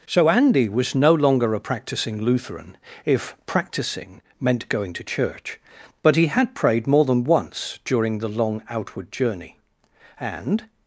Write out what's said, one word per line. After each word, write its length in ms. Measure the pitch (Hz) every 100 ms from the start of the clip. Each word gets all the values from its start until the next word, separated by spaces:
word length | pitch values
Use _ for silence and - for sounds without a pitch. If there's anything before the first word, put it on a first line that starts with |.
| -
So 220 | 185 156
Andy 400 | 202 277 151 110
was 260 | 110 127
no 180 | 131 147
longer 400 | 165 143 135 117
a 60 | 107
practicing 640 | - 117 - 131 - 107
Lutheran, 560 | 110 123 - 82 82 - - -
if 300 | - 131 - -
practicing 760 | - 185 190 - 120 - 90 92 _ _
meant 300 | 127 123 -
going 240 | 117 98
to 100 | 85
church. 580 | - - 107 - - - _ - - _
But 140 | 156 147
he 120 | 165
had 260 | 220 262
prayed 320 | - 135 113 120
more 180 | 143
than 200 | 135 123
once 560 | 127 160 87 - - -
during 360 | - 123 110 107
the 80 | 107
long 340 | 107 110 107 -
outward 420 | 117 101 - 87
journey. 480 | - 123 92 82 _ _ _ _ _ - -
And 480 | 120 82 104 214 - _